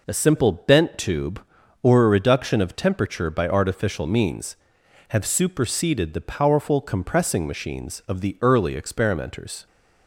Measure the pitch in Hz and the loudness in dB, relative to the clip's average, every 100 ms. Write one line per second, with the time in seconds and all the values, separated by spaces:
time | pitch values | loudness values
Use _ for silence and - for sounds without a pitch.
0 | - 95 151 151 120 82 - 143 165 - | -8 0 2 4 2 0 4 6 6 -4
1 | - 78 71 101 _ _ _ _ 123 123 | -4 -2 -4 -8 _ _ _ _ 4 6
2 | 113 101 123 127 - 117 90 - 185 190 | 6 4 4 2 2 0 0 -2 -2 -2
3 | 104 - 82 82 85 98 92 92 104 - | -4 -4 -4 -2 0 2 0 -2 -6 -4
4 | 76 117 98 58 - - _ _ _ _ | -2 0 0 -4 -12 -16 _ _ _ _
5 | _ 110 - - 180 185 120 - 170 131 | _ -4 -2 -2 -2 -2 -4 -2 -2 -2
6 | 82 82 - - 147 147 - 143 - 95 | -2 -6 -10 0 2 2 0 -2 -2 -6
7 | 87 170 170 104 76 73 - 65 64 - | -2 -2 0 -4 -4 -6 -8 -10 -10 -14
8 | - 95 98 - 123 127 85 67 - - | -8 -4 -4 0 2 2 0 -4 -8 -2
9 | 110 85 62 - - - - _ _ _ | -2 -2 -6 -12 -14 -16 -18 _ _ _